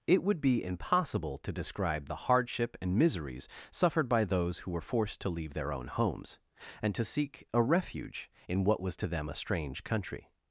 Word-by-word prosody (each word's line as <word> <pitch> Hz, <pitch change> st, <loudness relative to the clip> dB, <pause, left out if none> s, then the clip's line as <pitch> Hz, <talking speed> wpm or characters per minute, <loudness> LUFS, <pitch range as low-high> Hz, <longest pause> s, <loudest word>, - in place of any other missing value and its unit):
It 185 Hz, +2 st, +6 dB
would 200 Hz, -4 st, +2 dB
be 130 Hz, -4 st, +4 dB
impossible 145 Hz, -, 0 dB
to -, -, -5 dB
describe 75 Hz, -2 st, -2 dB
the -, -, -7 dB
hardship 125 Hz, -1 st, +3 dB
and 90 Hz, +1 st, 0 dB
miseries 75 Hz, -, +2 dB, 0.2 s
suffered 160 Hz, -6 st, +3 dB
by 115 Hz, -3 st, +5 dB
those 90 Hz, -2 st, 0 dB
who 90 Hz, -, -7 dB
were 85 Hz, -1 st, -2 dB
forced 110 Hz, +5 st, -1 dB
to -, -, -1 dB
leave 80 Hz, -4 st, -5 dB
their 75 Hz, -1 st, -3 dB
own 60 Hz, -3 st, -5 dB
homes, -, -, -2 dB, 0.4 s
and 105 Hz, -2 st, 0 dB
to 115 Hz, -, 0 dB
seek 145 Hz, +4 st, -1 dB
a 120 Hz, -, +6 dB
refuge 165 Hz, +10 st, 0 dB, 0.2 s
in 95 Hz, +2 st, +1 dB
what 105 Hz, 0 st, +3 dB
was 95 Hz, -2 st, -3 dB
to -, -, -2 dB
them 80 Hz, -3 st, -3 dB
a 70 Hz, -, -7 dB
strange 70 Hz, -4 st, -3 dB
country. 110 Hz, -6 st, -4 dB
100 Hz, 195 wpm, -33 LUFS, 85-125 Hz, 0.4 s, It